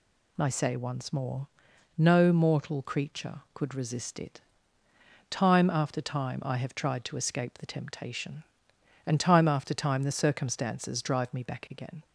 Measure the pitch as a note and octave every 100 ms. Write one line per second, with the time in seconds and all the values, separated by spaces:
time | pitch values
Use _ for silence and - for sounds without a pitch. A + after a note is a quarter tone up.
0 | _ _ _ - D3 - C3+ B2+ B2 B2+
1 | - D3 B2 B2+ C#3 _ _ _ _ -
2 | D#3+ F3 F3 E3+ E3 D3+ - C#3+ - D3
3 | C#3+ - - C#3+ _ - C#3 C3+ A#2+ A#2
4 | - - - - _ _ _ _ _ _
5 | _ - _ - F#3+ F3+ F3+ E3 D3 -
6 | - D3 C3 - C3+ B2+ C3 - C#3+ B2+
7 | - C3+ - - B2 - - C3+ B2+ -
8 | A#2 A#2+ - C#3+ - _ _ _ _ _
9 | - D#3 - E3+ D#3+ C#3 - D3 D3 C3+
10 | C#3 - D3+ - B2+ - A#2+ C3 - B2
11 | - C3 B2 B2+ A#2+ - - - - D#3+
12 | _